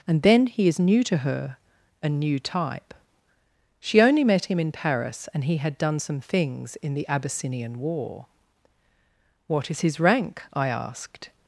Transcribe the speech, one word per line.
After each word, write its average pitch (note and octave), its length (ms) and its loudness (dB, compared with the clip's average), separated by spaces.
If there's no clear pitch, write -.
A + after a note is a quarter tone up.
And D#3+ 140 2
then A#3 260 6
he G#3+ 200 2
is E3 120 2
new G3 260 4
to F3+ 120 0
her C3 400 -4
a D#3 60 -2
new D3 300 0
type. - 540 -8
She - 220 4
only C#4+ 220 6
met G3+ 220 4
him F3+ 140 -2
in D#3+ 120 -2
Paris, B2+ 640 -4
and C#3 120 -4
he E3 120 0
had D3 200 -4
done D3+ 220 -2
some C#3+ 240 -6
things B2+ 560 -4
in C#3+ 180 -6
the C#3+ 120 -6
Abyssinian B2+ 720 -6
war" D3 480 -8
"What D3+ 240 -2
is D3+ 100 -6
his D#3+ 180 0
rank?" F#3+ 440 2
I C3+ 140 0
asked. - 640 -8